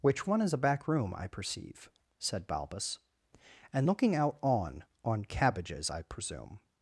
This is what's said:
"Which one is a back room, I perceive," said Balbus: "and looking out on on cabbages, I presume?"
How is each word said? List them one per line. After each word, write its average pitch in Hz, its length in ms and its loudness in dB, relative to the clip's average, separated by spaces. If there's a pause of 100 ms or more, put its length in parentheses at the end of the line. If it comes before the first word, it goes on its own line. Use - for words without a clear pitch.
"Which - 260 2
one 214 140 2
is 190 120 2
a 147 40 0
back 143 300 0
room, 127 280 2
I 92 120 -6
perceive," - 600 -10 (300)
said 95 280 -4
Balbus: 78 520 -4 (720)
"and 135 160 2
looking 202 300 4
out 147 280 2
on 92 420 2 (200)
on 107 200 0
cabbages, 92 680 0
I 82 140 -6
presume?" - 560 -10 (220)